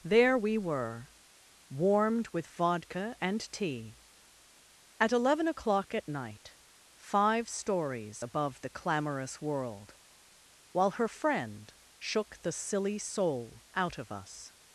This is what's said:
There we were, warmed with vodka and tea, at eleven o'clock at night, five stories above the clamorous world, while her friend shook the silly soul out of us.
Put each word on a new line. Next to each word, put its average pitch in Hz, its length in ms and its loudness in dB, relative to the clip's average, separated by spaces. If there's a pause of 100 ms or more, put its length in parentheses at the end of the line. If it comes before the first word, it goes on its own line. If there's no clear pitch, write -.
There 240 320 8
we 220 220 2
were, 131 520 -2 (600)
warmed 208 600 2
with 170 180 -4
vodka 180 720 0
and 196 320 -2
tea, 120 480 -6 (960)
at 220 140 4
eleven 269 340 4
o'clock 214 480 0
at 220 140 -4
night, 123 480 -10 (400)
five 220 540 2
stories 131 720 -4
above 143 400 -2
the 131 80 -8
clamorous 151 720 -4
world, 127 540 -6 (760)
while 185 200 4
her 233 160 -2
friend 123 680 -2 (240)
shook - 440 -4
the 170 100 -2
silly 202 460 -2
soul 139 680 -2 (100)
out 180 240 -2
of 120 140 -10
us. - 400 -12 (220)